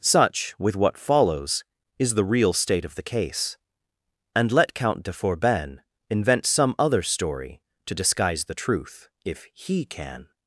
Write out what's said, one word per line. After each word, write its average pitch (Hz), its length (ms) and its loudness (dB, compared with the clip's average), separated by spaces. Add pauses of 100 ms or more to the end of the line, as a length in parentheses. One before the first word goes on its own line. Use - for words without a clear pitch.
Such, - 560 2
with 101 180 0
what 98 220 2
follows, 87 640 2 (360)
is 120 160 0
the 104 100 4
real 104 280 4
state 87 300 0
of 80 120 -12
the - 80 -10
case; - 540 -6 (760)
and 117 160 2
let 147 220 2
Count 117 300 -2
de 92 100 -8
Forbin 85 720 -2 (280)
invent 107 360 2
some 131 320 2
other 135 240 2
story 67 580 -6 (260)
to 92 100 -8
disguise 90 480 -2
the 80 100 -10
truth, - 560 -4 (160)
if - 260 -8
he 185 320 -4
can. 69 440 -12 (180)